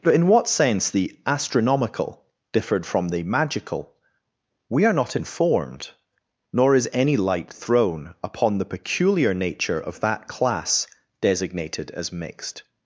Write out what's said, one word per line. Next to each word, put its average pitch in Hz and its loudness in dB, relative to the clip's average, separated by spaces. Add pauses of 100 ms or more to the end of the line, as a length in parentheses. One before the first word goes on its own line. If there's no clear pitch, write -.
But 160 6
in 170 4
what 226 6
sense 117 2
the 95 -2
"astronomical" 131 0 (280)
differed 101 0
from 90 -2
the 85 -2
"magical" 107 -4 (760)
we 151 2
are 226 4
not 139 0
informed, 80 -2 (640)
nor 131 6
is 123 2
any 139 2
light 92 0
thrown 85 0
upon 104 0
the 95 0
peculiar 165 0
nature 90 -2
of - -8
that - -2
class - -2 (340)
designated 90 -2
as 85 -10
"mixed." - -12 (220)